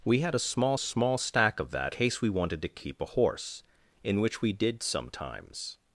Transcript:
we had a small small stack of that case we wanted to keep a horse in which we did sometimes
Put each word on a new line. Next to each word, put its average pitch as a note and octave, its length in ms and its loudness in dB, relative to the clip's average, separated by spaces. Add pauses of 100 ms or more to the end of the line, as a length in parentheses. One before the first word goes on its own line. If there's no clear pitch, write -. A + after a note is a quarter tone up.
we A#2+ 180 4
had E3 120 -2
a E3 60 2
small C3 400 2
small B2 420 2
stack A2 400 2
of C#2+ 120 -4
that C2+ 220 -2
case - 320 0
we A2+ 80 2
wanted F2 320 0
to F2 80 -4
keep - 320 -10
a C#2+ 60 -2
horse - 560 0 (400)
in G2+ 180 2
which A2 220 0
we A2 100 2
did A2+ 300 -2
sometimes A#1+ 960 -8 (160)